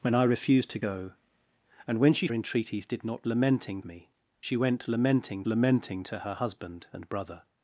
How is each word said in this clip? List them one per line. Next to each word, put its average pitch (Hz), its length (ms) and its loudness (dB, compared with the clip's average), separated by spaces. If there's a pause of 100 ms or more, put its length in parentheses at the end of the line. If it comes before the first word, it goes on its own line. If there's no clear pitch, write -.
When 120 140 2
I 123 80 6
refused 123 480 4
to 113 80 -8
go, 98 340 -4 (760)
and 113 120 0
when 143 140 8
she 180 180 0
entreaties 113 540 -2
did - 180 -6
not 113 240 -6
lamenting 117 580 2
me, 87 260 -16 (300)
she - 160 -4
went 123 320 0
lamenting 117 580 0
lamenting 113 600 2
to 98 160 -10
her 101 140 -8
husband 87 580 -8
and - 180 -14
brother. 92 320 -8 (220)